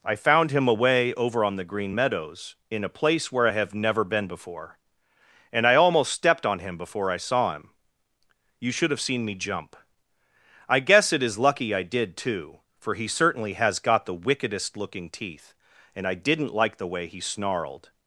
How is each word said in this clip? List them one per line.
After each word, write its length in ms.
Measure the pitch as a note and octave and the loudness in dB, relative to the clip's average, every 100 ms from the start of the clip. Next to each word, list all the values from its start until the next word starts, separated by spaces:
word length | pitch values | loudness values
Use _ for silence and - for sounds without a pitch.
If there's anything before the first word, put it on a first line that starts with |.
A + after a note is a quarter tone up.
"I 120 | - | -2
found 360 | G#2+ D#3 D#3 D#3+ | 0 4 4 4
him 160 | C#3 B2+ | 2 2
away 460 | G#2+ B2+ B2+ B2 | 4 4 4 0
over 320 | - A#2+ A#2 | -2 -2 0
on 120 | G#2 G2 | 0 -2
the 60 | |
Green 320 | F2 G#2 G2+ | -6 -6 -4
Meadows 640 | G#2 C#3 F#2 D#2 F2 - - _ | -2 -2 -2 -6 -14 -18 -20 _
in 160 | A2 G2 | -6 -6
a 100 | - | -2
place 380 | D3+ E3 - | 0 0 -2
where 140 | B2+ A#2 | 2 2
I 40 | |
have 240 | G#2 G2 | 2 -2
never 300 | G#2 A2 A2 | 0 0 0
been 240 | F#2+ G#2+ F#2+ | 0 -2 -2
before, 500 | F2 - E2+ D#2+ _ _ _ _ _ _ _ _ | -10 -12 -14 -14 _ _ _ _ _ _ _ _
and 140 | A#2 A#2+ | 2 6
I 80 | |
almost 380 | C3 F3 E3 B2+ | 6 6 4 0
stepped 340 | - E3+ D#3+ A2 | 0 2 2 0
on 140 | F#2+ | -2
him 180 | F#2+ F2 | -6 -10
before 320 | F2 G#2+ F#2+ | -8 -4 -2
I 80 | F2 | -2
saw 380 | - B2 G#2+ D2+ | -2 0 0 -4
him. 160 | D#2+ _ _ _ _ _ _ _ _ _ | -14 _ _ _ _ _ _ _ _ _
You 100 | B2 | -6
should 220 | - E3 | -2 -2
have 80 | C3 | -2
seen 260 | - B2 A2 | -4 -4 -4
me 80 | |
jump. 420 | F#2+ F#2 F#2 - - _ _ _ _ _ _ _ - - | -6 -6 -6 -8 -20 _ _ _ _ _ _ _ -20 0
I 100 | C3 | 0
guess 320 | C3+ G#3 G3+ | 8 6 6
it 120 | D#3 | 0
is 140 | B2 G#2 | 0 2
lucky 360 | C3+ - A#2 | 2 2 -2
I 80 | G2 | -2
did, 340 | F2+ A#2+ G#2+ - | -2 -2 -2 -4
too, 440 | C3 G2+ D2 - _ _ | -4 -4 -6 -18 _ _
for 160 | - | -6
he 140 | G2 A2 | -6 -6
certainly 460 | - E3 B2+ G#2+ | 0 0 0 -8
has 260 | F#2 A2+ F#2 | 0 0 0
got 260 | B2 A2 - | 2 2 0
the 80 | |
wickedest 640 | F2 F2 C#3 A#2 G2 - G#2 | -6 -2 -2 -2 -4 -8 -8
looking 340 | G2 G2 E2+ | -10 -10 -14
teeth, 440 | - G#2 D2+ - _ _ _ _ G2 | -12 -14 -14 -20 _ _ _ _ -6
and 100 | F#2+ | -4
I 80 | |
didn't 400 | F#2 C3+ D#3 C#3 | -2 0 0 0
like 240 | G#2+ A2 - | 0 0 -2
the 100 | F2+ | -6
way 200 | F2+ E2+ | -6 -8
he 120 | F#2 | -10
snarled. 680 | - - G2+ F2+ D2 C2+ - _ | -10 -6 -2 -2 -4 -12 -20 _